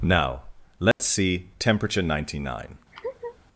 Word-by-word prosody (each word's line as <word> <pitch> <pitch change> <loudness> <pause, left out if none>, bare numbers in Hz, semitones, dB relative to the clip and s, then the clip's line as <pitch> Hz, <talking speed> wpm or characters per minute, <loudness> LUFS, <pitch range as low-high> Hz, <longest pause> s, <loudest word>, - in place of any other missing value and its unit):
Now 80 -8 +2 0.4
let's - - +4
see 90 -1 +1
temperature 110 -2 +2
ninety 75 -2 -3
nine. 60 -2 -9
90 Hz, 100 wpm, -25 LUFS, 75-100 Hz, 0.4 s, let's